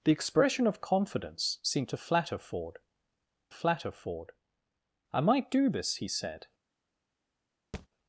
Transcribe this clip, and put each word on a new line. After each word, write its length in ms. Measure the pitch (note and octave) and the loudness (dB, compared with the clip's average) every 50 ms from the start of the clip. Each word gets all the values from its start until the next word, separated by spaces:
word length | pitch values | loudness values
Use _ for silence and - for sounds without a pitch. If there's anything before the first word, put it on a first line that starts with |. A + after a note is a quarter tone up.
| _ | _
The 80 | D#3+ | 4
expression 540 | D#3 - - - - - C4 C4+ - - B3 | 2 2 0 0 4 4 4 4 4 2 2
of 160 | G#3+ F#3+ - | 2 0 -2
confidence 760 | - - F#3+ G3 G3+ - - - - D#2 D#2+ - - - - - | -2 2 2 2 2 0 -2 -6 -6 -6 -8 -6 -6 -6 -6 -4
seemed 280 | - - - D3 B2+ - | -6 -2 -2 -2 -2 -2
to 80 | - | -6
flatter 420 | - - - E3 E3+ D#3+ - - - | -8 -2 0 0 0 0 -2 -8 -8
Ford 400 | - - - F2+ E2 E2 F#2+ - _ _ _ _ _ _ _ _ _ _ _ _ _ _ | -8 -6 -6 -6 -6 -6 -10 -16 _ _ _ _ _ _ _ _ _ _ _ _ _ _
flatter 420 | - - - E3 E3+ D#3 - - | -12 -2 0 0 0 0 -4 -8
Ford. 400 | - - - G2+ E2+ E2 E2 - _ _ _ _ _ _ _ _ _ _ _ _ _ _ _ _ | -8 -8 -8 -8 -8 -8 -10 -14 _ _ _ _ _ _ _ _ _ _ _ _ _ _ _ _
"I 80 | - B2+ | -2 2
might 320 | D3 G3 C4 C#4 - - | 4 4 4 4 2 0
do 180 | - C4+ C#4 C4 | 2 2 4 4
this," 260 | D3+ F#2+ - - - | 2 0 -2 -4 -6
he 120 | - G#2+ F#2+ | -6 -6 -6
said. 400 | - - - E2+ D#2 D#2+ - _ _ _ _ _ _ _ _ _ _ _ _ _ _ _ _ _ _ _ _ _ _ _ _ _ - - - _ _ _ _ | -6 -4 -6 -6 -8 -10 -16 _ _ _ _ _ _ _ _ _ _ _ _ _ _ _ _ _ _ _ _ _ _ _ _ _ -16 -16 -16 _ _ _ _